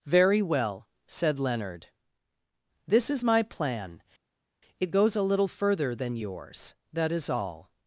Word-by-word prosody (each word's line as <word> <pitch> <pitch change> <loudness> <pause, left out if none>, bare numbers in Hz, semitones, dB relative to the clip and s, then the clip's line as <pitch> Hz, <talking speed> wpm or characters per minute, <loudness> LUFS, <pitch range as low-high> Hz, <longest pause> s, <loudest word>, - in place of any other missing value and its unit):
"Very 185 +7 +6
well," 115 - -1 0.2
said 150 -4 -1
Leonard. 110 -10 -4 1.0
"This 230 +6 +4
is 275 -4 -2
my 225 -1 +4
plan; 115 - -5 0.8
it 185 -2 -1
goes 200 +4 +4
a 205 - +1
little 195 0 +3
further 185 -11 0
than 120 0 -4
yours, 105 -4 -9 0.2
that 160 0 -1
is 170 -4 -3
all. 85 -5 -4
160 Hz, 135 wpm, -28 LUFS, -, 1.0 s, Very